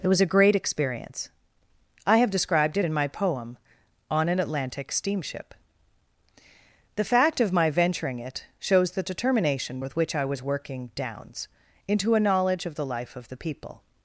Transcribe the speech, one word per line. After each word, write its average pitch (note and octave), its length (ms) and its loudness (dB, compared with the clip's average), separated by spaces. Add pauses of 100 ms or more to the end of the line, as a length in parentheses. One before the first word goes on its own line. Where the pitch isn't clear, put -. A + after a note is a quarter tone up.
It F3+ 60 0
was F#3 140 4
a F#3+ 40 6
great G3 300 4
experience. - 720 -6 (760)
I A3 100 6
have A3+ 140 4
described D#3 460 0
it G3 100 2
in D#3 100 0
my D3 140 0
poem" B2+ 500 -4 (520)
On D#3 180 0
an F3+ 120 2
Atlantic C3+ 520 -4
Steamship." - 640 -4 (1400)
The G#3 80 0
fact C4+ 360 2
of G3+ 120 2
my E3+ 180 4
venturing D3+ 500 0
it B2 260 -10 (140)
shows F#3 320 4
the F#3+ 100 -4
determination F3 760 0
with C3 180 -8
which E3 180 0
I C#3+ 120 0
was C3+ 160 -4
working C3 540 -6
downs - 520 -10 (400)
into G#3 260 2
a G#3+ 60 4
knowledge F#3 460 2
of D#3 100 -6
the D3 100 -2
life B2 300 -6
of B2 140 -12
the B2+ 60 -8
people. - 460 -8 (220)